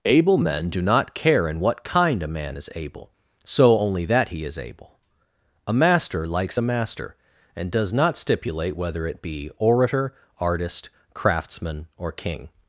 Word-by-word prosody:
Able 190 +4 +6
men 80 +4 0
do 90 +1 -3
not 105 +7 +3
care 155 - +3
in 80 +1 -5
what 115 - 0
kind 170 - +2
a - - -5
man 75 -3 -7
is 70 - -7
able, 75 -3 -11 0.3
so 120 -5 +6
only 100 -5 -1
that 125 +7 +3
he 80 -2 -8
is 70 -1 -6
able. - - -14 0.7
A 105 - -2
master 155 - +3
likes 90 +6 -1
a - - +2
master, 120 -2 -3 0.4
and 90 +1 -6
does 110 -4 0
not - - +3
stipulate 80 +3 -2
whether 85 -2 -4
it - - -7
be 75 -3 -8
orator, 125 +4 +2 0.3
artist, 85 0 -2 0.2
craftsman, 80 -1 -2
or - - -6
king. - - -8
90 Hz, 165 wpm, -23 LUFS, 80-120 Hz, 0.7 s, Able